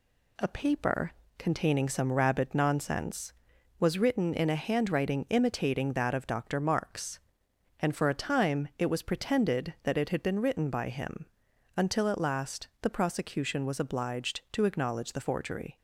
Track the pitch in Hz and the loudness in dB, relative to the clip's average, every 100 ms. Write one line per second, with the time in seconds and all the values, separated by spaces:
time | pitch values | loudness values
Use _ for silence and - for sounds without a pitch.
0 | _ _ _ - 196 - 285 294 - - | _ _ _ -6 -6 -2 0 0 0 0
1 | 170 - _ - - 156 160 139 135 - | -2 -6 _ -4 -2 2 2 4 2 0
2 | 131 131 131 135 131 147 143 143 - - | 0 4 4 2 0 2 4 2 0 -4
3 | - - - - _ _ _ _ 170 175 | -4 -8 -12 -16 _ _ _ _ 2 4
4 | 247 226 170 - 160 156 - 226 220 147 | 2 2 0 2 2 0 0 0 2 0
5 | 139 139 - 240 247 - 147 131 135 131 | 0 -2 2 2 2 0 0 0 0 0
6 | 123 131 - 117 - 143 147 151 - - | 0 -2 -2 -6 -2 -2 2 0 0 -12
7 | - - _ _ _ _ _ _ 151 147 | -12 -12 _ _ _ _ _ _ -2 2
8 | 147 139 - 277 175 143 147 - 170 165 | 0 0 0 2 4 2 -4 -2 0 0
9 | - 180 - 277 208 127 151 - - 139 | -2 -6 2 2 4 2 -2 -4 0 0
10 | 147 170 185 196 262 262 151 127 123 123 | 2 0 0 0 0 0 -2 -2 -4 -6
11 | - - 160 _ _ _ _ - 185 - | -8 -8 -14 _ _ _ _ -2 0 2
12 | 208 202 156 135 135 - - _ - - | 0 0 0 -2 -6 -10 -14 _ -4 0
13 | 175 - - - 139 143 135 139 139 131 | 0 -2 -4 -4 -2 -2 -2 -2 -2 -2
14 | 123 123 127 - _ - 208 170 123 117 | -2 -4 -6 -8 _ 0 0 2 -2 -2
15 | 123 139 - 131 - - - - | -6 -6 -4 -4 -4 -8 -8 -12